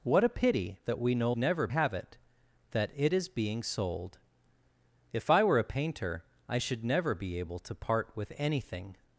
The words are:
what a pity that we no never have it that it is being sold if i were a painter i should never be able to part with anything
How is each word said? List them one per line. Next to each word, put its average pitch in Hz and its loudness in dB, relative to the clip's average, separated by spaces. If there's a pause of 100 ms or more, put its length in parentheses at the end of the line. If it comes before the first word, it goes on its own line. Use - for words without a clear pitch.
what 151 4
a 240 4
pity 117 0
that 117 -2
we 123 2
no 120 2
never 135 0
have 139 0
it - -8 (540)
that 110 0
it 147 2
is 185 0
being 110 -2
sold 90 -4 (960)
if - -2
i 170 8
were 165 6
a 110 2
painter 110 -4 (240)
i 123 -2
should 120 -4
never 139 0
be 87 -4
able 87 -6
to - -10
part - -2
with 104 -6
anything 101 -4 (220)